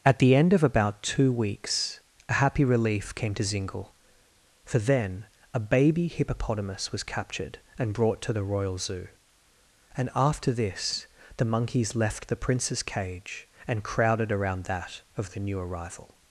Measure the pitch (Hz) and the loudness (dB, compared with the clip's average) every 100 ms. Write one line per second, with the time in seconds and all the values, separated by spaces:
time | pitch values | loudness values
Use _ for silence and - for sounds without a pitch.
0 | 139 127 127 135 175 190 151 113 104 104 | 4 6 6 8 6 6 4 4 2 -2
1 | - - 135 120 104 101 - - - - | -4 2 2 2 -2 -4 -4 -4 -4 -8
2 | _ _ - 120 139 - 131 120 113 104 | _ _ -4 2 2 4 4 4 2 0
3 | - - 110 101 101 101 95 98 92 _ | -6 -6 -4 -2 -2 -2 -4 -8 -12 _
4 | _ _ _ _ _ _ - 127 107 135 | _ _ _ _ _ _ -2 0 2 2
5 | 101 92 - _ _ 123 104 131 147 160 | 0 -6 -12 _ _ -6 2 4 4 4
6 | 170 - 143 120 - 104 98 95 - - | -2 -2 -4 -2 -4 -4 -4 -8 -8 -8
7 | - - 95 - - - _ - 117 104 | -6 -6 -6 -8 -10 -12 _ -4 -4 2
8 | 110 95 - 110 98 101 98 92 - 92 | 2 2 -2 -2 0 0 0 -4 -6 -8
9 | 90 _ _ _ _ _ _ _ _ - | -10 _ _ _ _ _ _ _ _ -6
10 | 127 123 139 151 - 120 104 - - - | -2 2 0 2 -2 0 -2 -4 -6 -6
11 | - - - - 117 113 117 127 110 113 | -10 -20 -20 -2 0 2 2 0 0 0
12 | 110 - - 120 - 127 - 127 - 110 | -2 -2 -6 -4 0 0 -2 -4 -4 -6
13 | 95 92 - - - - - 113 - - | -6 -8 -12 -14 -16 -14 -6 -4 -2 2
14 | 113 113 110 101 98 92 90 92 - - | 2 2 0 0 0 -2 -6 -6 -8 -16
15 | _ - 101 107 101 98 90 87 85 - | _ -10 -8 -6 -4 -4 -6 -8 -10 -14
16 | - _ _ | -18 _ _